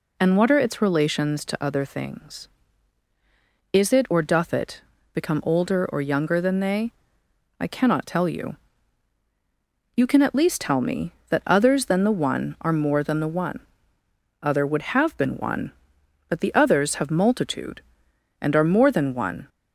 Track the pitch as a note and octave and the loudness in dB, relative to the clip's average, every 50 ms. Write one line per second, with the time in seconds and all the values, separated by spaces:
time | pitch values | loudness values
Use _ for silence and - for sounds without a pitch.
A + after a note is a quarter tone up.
0 | _ _ _ _ F#3 F#3 F#3 G3 A3 A#3+ C#4+ D4 - A#3 - - A3 G3 F3 D#3 | _ _ _ _ 2 4 4 4 4 4 4 2 2 -2 -2 0 0 2 2 2
1 | D3+ D#3 - - D3 D3+ D3 D3 - - - - C#3+ C#3+ C#3 C#3 C#3 - - C#3 | 2 2 0 -2 -2 -2 -2 -4 -6 -8 -8 -6 -6 -4 -4 -4 -6 -4 -8 -10
2 | C3+ C#3 - - D3+ D3 - - - _ _ _ _ _ _ _ _ _ _ _ | -10 -10 -12 -16 -18 -18 -18 -18 -18 _ _ _ _ _ _ _ _ _ _ _
3 | _ _ _ _ _ _ _ _ _ _ _ _ _ _ - G3 G3+ - C4 C4 | _ _ _ _ _ _ _ _ _ _ _ _ _ _ 2 2 4 4 2 2
4 | B3+ - E3+ E3+ D#3 - E3+ D#3+ E3+ - - C3 - - - - _ _ _ _ | 2 2 0 0 2 2 0 0 0 0 -4 -4 -4 -6 -12 -20 _ _ _ _
5 | _ _ _ D#3+ - - D#3 D3 - - E3 E3+ F3+ F3 G3 F3+ F#3 - - D3 | _ _ _ -8 -4 -2 -2 -2 0 0 0 0 0 0 -2 -2 -2 -2 -4 -6
6 | C#3+ C#3 C#3+ C#3 D#3 D#3 E3+ F3 F3 F#3 F#3+ F#3+ G3 G3 G3 G#3 A3+ A#3 _ _ | -2 -2 -2 -2 -2 -2 -2 -2 0 0 -2 -2 -2 -2 -2 -4 -4 -6 _ _
7 | _ _ _ _ _ _ _ _ _ _ _ _ - F3 - - C4 B3 F3+ C3+ | _ _ _ _ _ _ _ _ _ _ _ _ -8 -8 -2 0 2 2 2 0
8 | - - - F3 F3+ E3 D3 - - - - _ _ _ _ _ _ _ _ _ | -2 -4 -2 -2 -2 -2 -4 -6 -8 -8 -10 _ _ _ _ _ _ _ _ _
9 | _ _ _ _ _ _ _ _ _ _ _ _ _ _ _ _ _ _ _ - | _ _ _ _ _ _ _ _ _ _ _ _ _ _ _ _ _ _ _ 0
10 | B3 B3 - C#4 C#4+ - - B3+ D#4+ F4 - - - - C#3 C3 B2 - - - | 0 4 4 4 4 4 2 2 2 2 0 -2 -4 -2 -2 0 0 -2 -4 -4
11 | E3 E3+ _ _ _ _ E3 - _ - F3+ G3+ G#3+ B3+ C#4 C#4 B3+ - F#3 F#3 | -6 -8 _ _ _ _ -2 -2 _ 2 2 4 6 4 4 2 0 0 0 2
12 | G3 G#3+ A3 F3+ D3 C3+ B2+ C3 C3+ C#3+ D3 _ - E3 E3 D#3 D3 D3 C#3+ D3 | 2 2 0 0 0 -2 -2 -2 -4 -6 -8 _ -2 -2 0 0 0 0 0 0
13 | D3 - D#3 D#3 D#3 D#3 D#3+ F3+ F3+ D#3 - - - _ _ _ _ _ _ _ | 0 0 -2 -2 -2 -4 -4 -4 -4 -6 -8 -10 -16 _ _ _ _ _ _ _
14 | _ _ _ _ _ _ _ _ - D3 C#3+ C#3+ C#3+ C#3 D3+ D3 - - - B3+ | _ _ _ _ _ _ _ _ -4 -2 0 0 0 0 -2 -4 -4 -2 0 0
15 | D4+ E4 - - C#3 C3 - - - - - - - - _ _ _ _ _ _ | 0 0 0 -2 -2 -2 -2 -6 -6 -6 -6 -6 -8 -10 _ _ _ _ _ _
16 | _ _ _ _ _ _ F3 - - F3+ - B3 D4 C4 F3+ C#3+ C#3+ D3 - - | _ _ _ _ _ _ -6 -4 -4 0 4 2 4 4 4 2 2 -2 -4 -6
17 | D3+ C3+ D#3+ E3 G3 A#3 B3+ - C#3 - - - B1+ - - - _ _ _ _ | -4 -2 0 2 2 2 2 0 -4 -6 -6 -10 -10 -12 -12 -14 _ _ _ _
18 | _ _ _ _ _ _ _ _ - D3 D3 D#3 D#3 E3 F#3 G#3+ C4 C#4+ C4 F3 | _ _ _ _ _ _ _ _ -2 2 2 4 4 4 4 4 4 4 4 2
19 | C#3+ C3+ B2+ B2+ G#2+ F2+ - - C#3+ _ _ _ _ _ | -2 0 -2 -4 -4 -4 -6 -8 -14 _ _ _ _ _